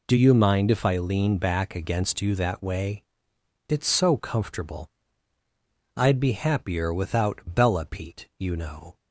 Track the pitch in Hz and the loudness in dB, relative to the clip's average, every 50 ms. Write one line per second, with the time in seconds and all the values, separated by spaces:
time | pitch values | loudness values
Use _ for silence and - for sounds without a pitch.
0 | _ - 123 123 127 135 127 117 104 101 98 98 101 104 113 - - 101 92 90 | _ 2 4 6 6 8 8 8 6 6 4 4 4 2 2 2 2 0 0 0
1 | 87 90 98 98 101 101 104 90 95 92 87 92 95 - - 90 78 80 85 90 | -2 -2 0 0 2 2 0 0 0 0 0 -2 -2 -4 -6 -10 -6 -4 -2 -2
2 | 92 - - - 101 101 101 92 90 87 92 - 95 95 92 92 98 98 104 101 | -2 -2 -4 -4 -2 -2 -2 -2 -2 -4 -4 -6 -6 -4 -4 -4 -4 -4 -6 -8
3 | _ _ _ _ _ _ _ _ _ _ _ _ _ - 151 147 - - - - | _ _ _ _ _ _ _ _ _ _ _ _ _ -4 -4 -4 -2 -2 0 2
4 | 185 180 151 117 - - - 113 104 - - - 80 76 76 - - _ _ _ | 2 2 2 0 -2 -4 -2 -4 -4 -4 -8 -10 -10 -8 -10 -12 -12 _ _ _
5 | _ _ _ _ _ _ _ _ _ _ _ _ _ _ _ _ _ _ _ 123 | _ _ _ _ _ _ _ _ _ _ _ _ _ _ _ _ _ _ _ 0
6 | 123 135 139 127 139 131 107 - - 156 151 - - - 87 82 82 82 85 90 | 2 2 2 2 0 -2 -2 0 -2 -2 -2 -2 -4 -4 -4 -2 -2 -2 -2 -2
7 | 95 - - 117 107 104 - - - - 87 120 123 120 98 85 78 - - - | -4 -2 0 0 0 0 -4 -6 -12 -4 2 2 4 4 2 0 -4 -8 -10 -12
8 | 78 80 - - - _ _ _ 95 90 87 82 80 76 76 78 80 85 - _ | -12 -14 -14 -18 -20 _ _ _ -4 -4 -4 -4 -6 -8 -10 -14 -16 -18 -20 _
9 | _ _ | _ _